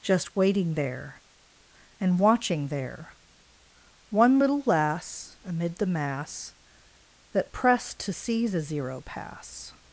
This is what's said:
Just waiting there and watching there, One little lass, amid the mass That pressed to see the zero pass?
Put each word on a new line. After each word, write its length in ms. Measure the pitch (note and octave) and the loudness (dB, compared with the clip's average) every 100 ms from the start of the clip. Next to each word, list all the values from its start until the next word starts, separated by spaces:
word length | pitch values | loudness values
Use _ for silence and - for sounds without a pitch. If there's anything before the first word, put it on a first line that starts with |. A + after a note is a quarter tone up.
Just 340 | - F#3 - | 2 0 2
waiting 380 | - F#3+ G3 E3+ | 2 2 2 0
there 480 | D#3 C#3 B2+ C3+ - _ _ _ _ _ - - _ | -2 -4 -6 -12 -16 _ _ _ _ _ -20 -20 _
and 200 | F#3 F3+ | 0 4
watching 500 | G3+ A#3 - D#3+ C#3 | 4 4 0 -2 -2
there, 440 | C#3+ B2+ A#2+ D#3 - _ _ _ _ _ _ _ _ _ | -4 -6 -10 -16 -20 _ _ _ _ _ _ _ _ _
One 300 | G#3 A#3+ C4+ | 4 6 8
little 260 | C#4 C#4+ | 4 2
lass, 680 | C4+ E3 D3+ E3 - - - - F#3 | 2 4 2 -2 -8 -12 -14 -14 -6
amid 280 | E3 E3+ E3+ | -2 -2 -2
the 100 | F#3+ | -2
mass 640 | E3 C#3+ C3+ D3+ - - _ _ - _ _ _ _ _ | 0 -2 -4 -8 -10 -12 _ _ -20 _ _ _ _ _
That 200 | G3+ - | -4 -4
pressed 460 | - B3+ A#3+ - - | 0 2 2 -2 -8
to 120 | - | -8
see 360 | F3+ - A3+ A#3 | -6 -4 -2 0
the 120 | F3+ | -2
zero 420 | D3 D3+ C3 C3 | -4 -4 -6 -8
pass? 720 | - - - - - - - - - | -12 -12 -12 -14 -16 -14 -16 -18 -20